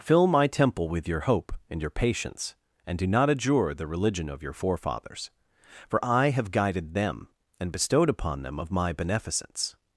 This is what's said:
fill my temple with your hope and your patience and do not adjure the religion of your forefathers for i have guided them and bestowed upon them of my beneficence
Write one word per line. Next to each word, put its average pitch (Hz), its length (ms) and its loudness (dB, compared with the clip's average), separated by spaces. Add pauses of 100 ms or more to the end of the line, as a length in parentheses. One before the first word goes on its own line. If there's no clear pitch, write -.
fill 170 240 6
my 143 220 4
temple 120 420 2
with 85 180 -2
your 82 140 -2
hope 104 320 0 (160)
and 82 120 -6
your 76 80 -4
patience - 640 -4 (320)
and 87 100 -4
do 92 80 -2
not 117 240 2
adjure 127 440 2
the 76 120 -6
religion 87 440 -2
of 71 120 -10
your 69 120 -8
forefathers - 760 -4 (600)
for 110 140 2
i 123 260 4
have 120 220 -2
guided 92 420 0
them 95 340 -2 (320)
and 90 120 -4
bestowed 143 360 2
upon 73 360 -2
them 69 160 -8
of 82 100 -8
my 90 220 0
beneficence - 840 -6 (220)